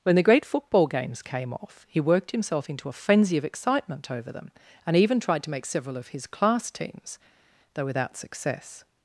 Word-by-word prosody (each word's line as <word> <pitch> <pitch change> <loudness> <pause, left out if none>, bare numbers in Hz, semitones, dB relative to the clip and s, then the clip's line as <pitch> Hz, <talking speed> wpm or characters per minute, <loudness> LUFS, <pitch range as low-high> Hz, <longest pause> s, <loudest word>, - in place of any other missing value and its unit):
When 180 -2 +5
the 180 - +7
great 230 +9 +7
football 210 - +3
games 130 -3 -5
came 125 -2 -6
off 205 - -14
he 160 - -1
worked 175 +4 +3
himself 160 -10 -3
into 140 -1 -8
a - - -10
frenzy 205 0 +4
of 150 - -2
excitement 170 - -3
over 120 -3 -8
them - - -14 0.3
and 170 0 +2
even 220 +7 +6
tried 170 -9 -1
to 155 - -7
make 135 -3 -6
several 135 -6 -5
of 125 -1 -10
his 140 -4 -10
class 220 - +1
teams, - - -10 0.6
though 140 -2 -4
without 130 -2 -3
success. - - -7
160 Hz, 200 wpm, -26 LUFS, 135-205 Hz, 0.6 s, the